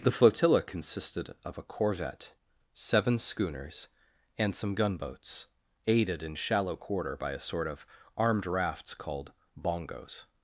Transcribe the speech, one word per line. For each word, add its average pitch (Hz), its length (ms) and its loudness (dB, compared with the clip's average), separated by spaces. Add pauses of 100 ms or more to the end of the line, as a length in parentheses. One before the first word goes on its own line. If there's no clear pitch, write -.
The 120 80 6
flotilla 120 520 6
consisted - 720 -4 (100)
of 76 140 -8
a - 40 -12
corvette, - 720 -2 (400)
seven 117 460 2
schooners, 78 680 -4 (480)
and 104 200 0
some 101 180 -2
gunboats, 90 720 -2 (420)
aided 101 360 2
in 80 120 -6
shallow 92 420 0
quarter 80 400 -4
by 69 140 -4
a 69 80 -6
sort 82 280 -2
of 73 180 -8 (300)
armed 110 300 2
rafts 87 480 -2
called 69 400 -8 (280)
"bongos." 82 640 -6 (180)